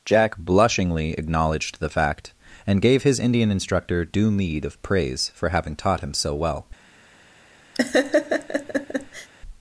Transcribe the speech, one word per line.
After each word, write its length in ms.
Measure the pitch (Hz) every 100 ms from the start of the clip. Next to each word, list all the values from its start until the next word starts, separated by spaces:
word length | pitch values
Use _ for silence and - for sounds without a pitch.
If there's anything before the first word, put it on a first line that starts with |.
Jack 320 | - 107 110 -
blushingly 760 | 82 92 113 - 90 82 78
acknowledged 680 | - 78 80 80 78 - -
the 100 | 76
fact, 440 | - 76 73 - _ - -
and 160 | - 98
gave 220 | 113 131
his 160 | 143 120
Indian 320 | 120 120 110
instructor 540 | 98 - 90 - 87
due 260 | 82 95 110
meed 340 | 101 90 76
of 160 | - -
praise 500 | - 98 69 65 -
for 160 | - 87
having 260 | 85 80
taught 260 | 76 101 90
him 120 | 71
so 220 | 71 78
well. 300 | 73 80 73 - - - - - - - - - - _ - 240 247 285 294 - - - 285 - 277 - 269 - - - - - -